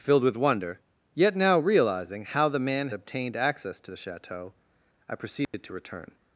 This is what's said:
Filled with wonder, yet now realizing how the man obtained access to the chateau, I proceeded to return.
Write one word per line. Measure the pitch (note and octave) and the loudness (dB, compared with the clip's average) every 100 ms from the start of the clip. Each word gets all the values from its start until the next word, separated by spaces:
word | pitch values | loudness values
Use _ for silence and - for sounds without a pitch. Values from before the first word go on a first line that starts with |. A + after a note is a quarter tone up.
Filled | - C#3+ | 6 6
with | B2+ | 6
wonder, | A2 C#3 A2 F2+ F#2 _ _ _ | 2 2 2 -2 -10 _ _ _
yet | C#3 G3 | 2 2
now | F#3+ F#3+ F3 | 4 4 4
realizing | D#3+ G3+ A2+ F#2 F2 G#2 | 4 4 4 0 -6 -10
how | G#2 C#3+ D3+ | -4 0 2
the | C#3 | 2
man | C3 C3+ C#3 | 0 -2 -4
obtained | G2+ - C3 B2 A#2 | -8 -8 -6 -4 -2
access | C3+ C#3 G2 F2+ | -2 -2 -10 -12
to | - | -14
the | F2+ | -12
chateau, | F#2+ E2+ - F2+ F2+ _ _ _ _ _ - | -12 -12 -12 -12 -12 _ _ _ _ _ -12
I | A2 | -10
proceeded | A2 - C#3+ G2+ | -10 -6 -6 -8
to | - | -12
return. | F#2 - F#2 - _ _ | -14 -12 -14 -14 _ _